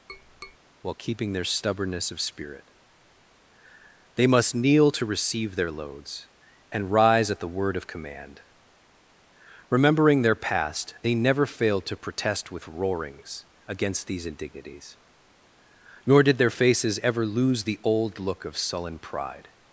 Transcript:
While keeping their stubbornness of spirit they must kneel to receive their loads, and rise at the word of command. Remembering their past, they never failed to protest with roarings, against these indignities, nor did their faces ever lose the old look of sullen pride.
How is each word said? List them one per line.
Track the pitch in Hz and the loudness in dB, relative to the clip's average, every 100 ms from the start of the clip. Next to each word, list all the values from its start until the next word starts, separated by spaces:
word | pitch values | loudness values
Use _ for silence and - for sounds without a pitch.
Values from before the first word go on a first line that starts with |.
| - - _ _ - _ _ _ | -20 -20 _ _ -20 _ _ _
While | 92 | -10
keeping | - - 110 107 | -8 -8 -4 -4
their | 95 | -4
stubbornness | 87 - 107 98 95 90 - | -2 -2 -2 -2 -4 -4 -6
of | 87 | -6
spirit | - - 73 69 _ _ _ _ _ _ _ _ _ _ - - - _ _ | -8 -8 -14 -14 _ _ _ _ _ _ _ _ _ _ -20 -20 -20 _ _
they | - 127 | 2 4
must | 127 117 | 6 4
kneel | 120 131 147 147 | 2 4 6 6
to | - 113 | 2 -4
receive | 101 - 117 107 | -2 -2 -2 -4
their | 92 85 | -2 -4
loads, | 76 73 69 73 - - _ _ _ _ | -4 -10 -12 -14 -16 -18 _ _ _ _
and | 110 95 | -6 0
rise | 107 113 113 104 | 4 6 6 2
at | 101 | -2
the | 87 | -6
word | 90 98 90 | -2 -2 -2
of | - | -8
command. | 87 76 69 71 69 _ _ _ _ _ _ _ _ _ _ - - _ | -14 -14 -14 -18 -20 _ _ _ _ _ _ _ _ _ _ -20 -20 _
Remembering | 123 143 156 151 143 | 4 4 6 6 6
their | 117 | 4
past, | 107 - 92 78 - - - | 0 -2 -2 -2 -6 -10 -4
they | 117 | -2
never | 117 123 139 143 | 2 2 2 0
failed | - 113 98 - | 0 0 0 -2
to | |
protest | 104 - - 110 101 - | -10 -8 -4 -2 -4 -6
with | 90 - | -12 -12
roarings, | 80 95 87 76 69 - - _ _ - | -4 -4 -2 -6 -12 -16 -16 _ _ -14
against | 101 101 92 - | -4 -2 -2 -4
these | 92 85 | -6 -6
indignities, | 76 76 71 73 71 - - _ _ _ _ _ _ _ _ - - | -10 -12 -12 -16 -18 -20 -20 _ _ _ _ _ _ _ _ -20 -8
nor | - 139 | 6 6
did | 139 127 | 6 4
their | 120 | 2
faces | - 127 117 113 104 | 4 2 4 0 0
ever | 120 117 | -2 0
lose | 113 113 131 123 | -2 0 0 0
the | 107 101 | -2 -2
old | 113 110 110 98 | 0 0 -2 -4
look | 95 90 | -6 -6
of | 82 78 | -8 -6
sullen | - 90 85 80 | -6 -6 -6 -10
pride. | - 76 67 65 - _ _ | -10 -8 -8 -12 -20 _ _